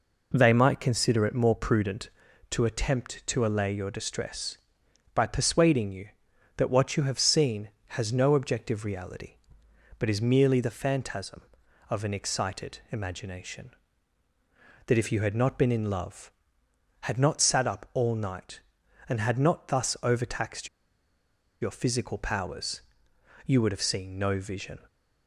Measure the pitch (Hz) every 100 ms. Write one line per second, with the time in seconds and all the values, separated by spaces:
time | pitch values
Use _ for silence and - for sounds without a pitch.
0 | _ _ _ 127 120 117 131 117 - 113
1 | - 113 107 127 117 110 - 113 101 98
2 | - _ _ _ - - 113 - - 131
3 | - - - 131 110 104 98 101 95 104
4 | - - 110 - - - _ _ _ _
5 | _ - 110 - - - 170 135 101 95
6 | 95 _ _ _ _ - 131 127 135 -
7 | 139 123 - 160 143 107 104 _ _ -
8 | 107 127 135 147 127 117 - 107 107 92
9 | 90 - - _ _ - _ _ _ -
10 | 113 101 120 131 135 131 120 - 139 135
11 | - 101 95 - _ _ _ _ - 110
12 | 107 101 - - 98 - 90 - _ 113
13 | 95 87 95 90 - - 131 _ _ _
14 | _ _ _ _ _ _ - - - 113
15 | 110 107 104 110 127 - 127 117 107 95
16 | 90 - - _ _ _ _ _ _ _
17 | - 123 143 - - 135 120 98 - 135
18 | 117 113 101 92 - - _ _ _ _
19 | - 117 110 120 143 - - 135 - -
20 | 123 120 120 - 113 - - _ _ _
21 | _ _ _ _ _ _ 104 - 131 120
22 | - 104 - 104 87 - - - _ _
23 | _ _ _ - - 131 110 98 - 101
24 | 92 95 101 98 95 92 - - _ _
25 | _ _